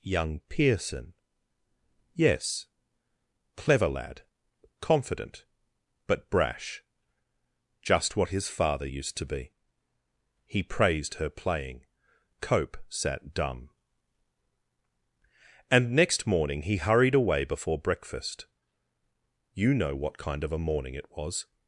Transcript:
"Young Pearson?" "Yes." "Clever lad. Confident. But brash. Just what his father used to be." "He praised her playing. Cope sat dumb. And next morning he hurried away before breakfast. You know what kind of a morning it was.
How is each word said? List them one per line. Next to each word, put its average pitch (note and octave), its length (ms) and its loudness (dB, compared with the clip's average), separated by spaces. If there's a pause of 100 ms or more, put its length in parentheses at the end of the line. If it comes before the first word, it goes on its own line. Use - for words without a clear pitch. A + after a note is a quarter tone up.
"Young D#2+ 380 -2
Pearson?" F#2 720 0 (1000)
"Yes." - 500 2 (880)
"Clever B2+ 320 4
lad. B1+ 360 -6 (560)
Confident. - 680 0 (640)
But - 240 0
brash. - 520 0 (960)
Just - 340 2
what G2 140 2
his G2 180 -2
father C#2+ 400 -2
used C2+ 320 -8
to - 80 -6
be." C2+ 280 -8 (920)
"He G2+ 180 -2
praised E2 520 0
her D#2 140 -4
playing. C2+ 560 -6 (560)
Cope F2+ 360 -2 (120)
sat - 460 -6
dumb. C2 360 -4 (2000)
And B2+ 220 6
next D#3+ 360 2
morning D2+ 360 2
he G2 140 0
hurried A#2 380 4
away F2 300 2
before D2+ 340 -2
breakfast. - 680 -6 (1040)
You A#2+ 220 2
know D2+ 220 0
what C#2 200 -4
kind D2 280 -4
of D2+ 80 -4
a D#2+ 60 -2
morning D2 360 -4
it - 160 -12
was. - 380 -8 (180)